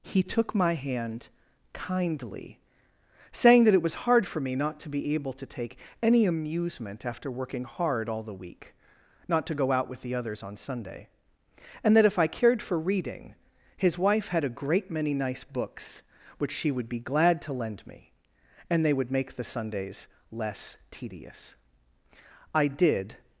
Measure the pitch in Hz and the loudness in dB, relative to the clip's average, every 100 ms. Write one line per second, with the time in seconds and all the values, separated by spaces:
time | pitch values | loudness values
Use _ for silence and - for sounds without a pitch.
0 | - 190 180 - 226 202 175 165 139 123 | 0 0 2 0 0 2 2 0 -2 -4
1 | 117 113 - _ _ _ _ - - 185 | -4 -6 -10 _ _ _ _ -12 -4 0
2 | 175 156 120 - - - _ _ _ _ | 0 -2 -6 -10 -12 -18 _ _ _ _
3 | _ _ - - 240 240 226 190 160 - | _ _ -16 4 8 10 8 6 2 -2
4 | - 247 190 156 131 127 147 151 156 143 | 4 4 4 -4 -2 -2 -2 -4 -6 -4
5 | 143 151 139 127 123 - 120 - - - | -2 -2 -2 -8 -10 -8 -8 -10 -20 -2
6 | 226 240 202 165 156 170 175 - 104 107 | 4 6 4 2 -2 -2 -4 -4 -10 -6
7 | 123 117 139 123 127 127 123 - 170 120 | -8 -6 -8 -6 -4 -6 -6 -4 -2 0
8 | 110 110 110 95 92 - - _ _ _ | -2 -4 -6 -10 -12 -14 -20 _ _ _
9 | _ _ - 160 156 143 135 127 131 123 | _ _ -2 -2 0 -2 2 2 0 -8
10 | 127 123 117 107 101 104 - 127 95 101 | -4 -4 -4 -6 -8 -10 -8 -8 -8 -12
11 | - _ _ _ _ _ - - - 220 | -16 _ _ _ _ _ -20 0 6 8
12 | 208 196 160 - 240 247 - 165 165 202 | 8 4 0 4 4 4 0 -2 0 -2
13 | 127 98 107 - _ _ _ - 185 175 | -2 -10 -14 -20 _ _ _ 0 0 2
14 | 190 214 - 175 143 117 139 180 - 160 | 2 2 0 -2 -2 -4 0 0 0 -2
15 | 151 143 131 127 - 131 107 - - - | 0 0 -2 -4 -6 -6 -6 -8 -16 -16
16 | _ _ - - 143 - 156 127 117 117 | _ _ -20 -6 -6 -2 -2 -2 -4 -6
17 | 120 143 170 165 - 131 110 104 - - | -2 2 2 2 -4 -6 -6 -8 -14 -20
18 | _ _ _ _ _ _ - 170 156 135 | _ _ _ _ _ _ -2 2 2 2
19 | 123 135 135 - 117 127 110 101 98 98 | 0 -2 -2 -6 -6 -4 -4 -4 -4 -8
20 | - _ _ 113 110 98 - - _ - | -16 _ _ -6 -6 -6 -14 -16 _ -12
21 | 117 90 57 - - - _ _ _ _ | -12 -12 -16 -16 -18 -20 _ _ _ _
22 | _ - - - - 156 147 135 170 107 | _ -20 -20 -20 -2 0 0 4 4 4
23 | 98 - _ _ | -2 -12 _ _